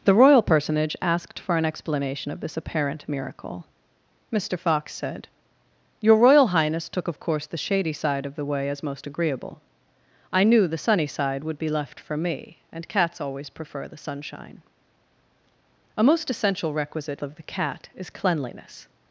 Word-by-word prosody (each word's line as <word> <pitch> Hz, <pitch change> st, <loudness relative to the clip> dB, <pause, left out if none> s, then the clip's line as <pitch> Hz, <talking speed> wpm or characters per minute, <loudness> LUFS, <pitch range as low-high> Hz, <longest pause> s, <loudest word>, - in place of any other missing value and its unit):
The 195 Hz, -, +6 dB
Royal 265 Hz, +2 st, +10 dB
personage 155 Hz, -3 st, +1 dB
asked 170 Hz, -1 st, -1 dB
for 175 Hz, -3 st, -1 dB
an 160 Hz, -, +1 dB
explanation 145 Hz, -3 st, -3 dB
of -, -, -8 dB
this 160 Hz, -, -8 dB
apparent 150 Hz, -2 st, -3 dB
miracle. 135 Hz, -, -7 dB, 0.6 s
Mister 200 Hz, -4 st, -1 dB
Fox 160 Hz, -4 st, -1 dB
said: -, -, -7 dB, 0.7 s
"Your 220 Hz, 0 st, +8 dB
Royal 260 Hz, +4 st, +8 dB
Highness 160 Hz, -2 st, +1 dB
took, 180 Hz, -, -4 dB
of 170 Hz, -4 st, -4 dB
course, 155 Hz, -3 st, -2 dB
the 165 Hz, -, -8 dB
shady 190 Hz, 0 st, 0 dB
side 140 Hz, -2 st, -2 dB
of 140 Hz, 0 st, -8 dB
the 145 Hz, -, -5 dB
way 140 Hz, -1 st, -2 dB
as 140 Hz, 0 st, -4 dB
most 140 Hz, -2 st, -6 dB
agreeable; 145 Hz, -2 st, -4 dB, 0.7 s
I 185 Hz, +1 st, +5 dB
knew 220 Hz, -2 st, +6 dB
the 165 Hz, 0 st, -4 dB
sunny 195 Hz, -2 st, +2 dB
side 135 Hz, -1 st, -3 dB
would 155 Hz, -1 st, -5 dB
be 160 Hz, -, -2 dB
left 150 Hz, -4 st, -4 dB
for 150 Hz, -, -6 dB
me, 165 Hz, -1 st, -4 dB, 0.2 s
and 165 Hz, 0 st, -9 dB
cats 175 Hz, -5 st, 0 dB
always 140 Hz, 0 st, -6 dB
prefer 150 Hz, -3 st, -9 dB
the -, -, -16 dB
sunshine." 145 Hz, -1 st, -10 dB, 1.3 s
A 215 Hz, -, +2 dB
most 315 Hz, +2 st, +4 dB
essential 195 Hz, -9 st, -1 dB
requisite 150 Hz, -1 st, -5 dB
of 145 Hz, +2 st, -7 dB
the 160 Hz, -, -16 dB
cat 185 Hz, +4 st, -5 dB
is 185 Hz, -, -10 dB
cleanliness. 155 Hz, -10 st, -4 dB
155 Hz, 170 wpm, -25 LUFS, 145-180 Hz, 1.3 s, Royal